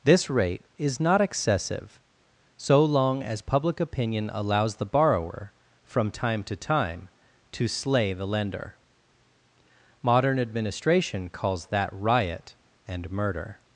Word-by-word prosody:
This 175 Hz, +6 st, +6 dB
rate 95 Hz, -9 st, 0 dB
is 140 Hz, -4 st, -2 dB
not 180 Hz, +5 st, +5 dB
excessive, 110 Hz, -, -1 dB, 0.6 s
so 140 Hz, +1 st, +6 dB
long 135 Hz, -3 st, +2 dB
as 110 Hz, -5 st, -6 dB
public 150 Hz, +8 st, 0 dB
opinion 115 Hz, -9 st, -2 dB
allows 105 Hz, 0 st, 0 dB
the 105 Hz, -, -5 dB
borrower 100 Hz, -, +1 dB, 0.3 s
from 105 Hz, -, -1 dB
time 110 Hz, -1 st, -2 dB
to 100 Hz, -, -7 dB
time 100 Hz, -, -2 dB, 0.4 s
to 120 Hz, -, -2 dB
slay 115 Hz, -4 st, +1 dB
the 95 Hz, +1 st, -7 dB
lender; 100 Hz, -2 st, -4 dB, 1.3 s
modern 130 Hz, +2 st, +4 dB
administration 115 Hz, -, 0 dB
calls 95 Hz, -2 st, -4 dB
that 100 Hz, -1 st, 0 dB
riot 105 Hz, -3 st, 0 dB, 0.3 s
and 90 Hz, 0 st, -8 dB
murder. 100 Hz, -5 st, -5 dB
110 Hz, 120 wpm, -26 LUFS, 100-135 Hz, 1.3 s, This